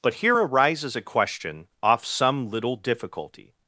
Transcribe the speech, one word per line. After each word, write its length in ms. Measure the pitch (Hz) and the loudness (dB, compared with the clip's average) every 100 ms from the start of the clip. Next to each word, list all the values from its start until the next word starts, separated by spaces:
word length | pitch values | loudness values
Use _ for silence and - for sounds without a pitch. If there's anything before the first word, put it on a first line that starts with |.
But 120 | 160 | 0
here 200 | - 220 | 0 2
arises 600 | 240 185 131 143 156 143 | 2 2 4 4 2 -6
a 80 | 117 | -8
question 640 | - 117 101 - 85 78 82 _ | -2 0 0 -2 -10 -12 -18 _
off 220 | 104 117 | 2 2
some 440 | - - 131 139 113 | 0 0 0 0 -4
little 280 | 110 117 123 | -4 -4 -4
difficulty. 800 | 127 117 95 - 73 - 50 _ | -4 -4 -4 -12 -12 -18 -20 _